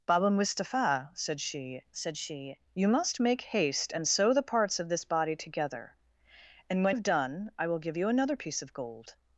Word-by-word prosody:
"Baba 175 +4 +5
Mustapha," 200 - +1
said 155 -3 -3
she 130 -3 -6
said 165 -3 -5
she, 140 -3 -8 0.2
"you 195 +2 +2
must 260 - +2
make 245 +1 +3
haste 150 - 0
and 160 -1 -1
sew 200 - +6
the 280 +2 +4
parts 215 -6 +1
of 170 - -5
this 170 -1 -1
body 160 -1 0
together; 150 -7 -6 0.7
and 185 0 +1
when 195 +4 +4
have 230 - 0
done, 195 +1 0
I 160 - -1
will 170 -1 -1
give 165 +1 -6
you 190 +4 +1
another 270 +5 +2
piece 155 - -4
of 135 -3 -14
gold." 115 -1 -11
170 Hz, 190 wpm, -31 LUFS, 150-205 Hz, 0.7 s, sew